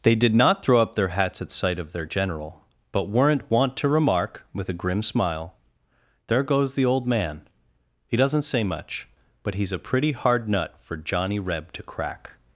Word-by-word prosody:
They 115 - +6
did 115 0 +4
not 190 +13 +5
throw 125 -3 +6
up 115 - -1
their 100 -3 +1
hats 95 +1 -1
at - - -7
sight 90 -2 +1
of 85 -3 -8
their 85 -2 -5
general, 80 -1 -4 0.3
but - - -1
weren't 140 +5 +3
wont 130 +3 +3
to 145 - +2
remark, 145 - +1
with 95 -1 -6
a - - -1
grim 90 +4 -2
smile: 85 -5 -1 0.7
"There 120 +4 +3
goes 140 -1 +1
the 135 - +3
old 125 0 +1
man. 90 -11 -1 0.6
He - - -2
doesn't 140 +4 +3
say 135 -6 +1
much; 90 -6 -6 0.3
but 100 - -4
he's 100 -1 -2
a 90 - -2
pretty 135 +4 +1
hard 125 -3 +1
nut 100 -6 -1
for 85 - -8
Johnny 95 +5 -2
Reb. 90 -3 -5
to - - -10
crack." - - -8
105 Hz, 195 wpm, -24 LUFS, 90-130 Hz, 0.7 s, They